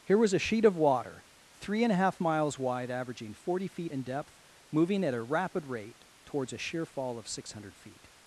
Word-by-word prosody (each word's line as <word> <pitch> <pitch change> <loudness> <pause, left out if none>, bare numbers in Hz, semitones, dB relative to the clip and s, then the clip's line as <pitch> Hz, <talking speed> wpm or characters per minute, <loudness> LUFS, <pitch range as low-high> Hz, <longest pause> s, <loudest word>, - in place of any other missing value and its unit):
Here 195 - +6
was 220 -3 +5
a 180 - +5
sheet 225 +5 +3
of 210 -4 +8
water 145 -5 +2 0.3
three 210 +4 -1
and 235 -3 +5
a - - +3
half 185 0 +3
miles 155 -6 +2
wide, 125 -1 -2
averaging 125 -4 -7
forty 185 - -2
feet 170 -3 -8
in 135 -2 -4
depth, 135 +4 -7 0.3
moving 175 +6 +3
at 140 - +1
a 115 -1 -3
rapid 170 - -1
rate 120 -4 -10 0.2
towards 135 -4 -4
a - - -8
sheer 165 -1 -3
fall 130 -5 -6
of 110 - -13
six - - -7
hundred 105 -2 -15
feet. - - -21
150 Hz, 220 wpm, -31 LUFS, 125-185 Hz, 0.3 s, of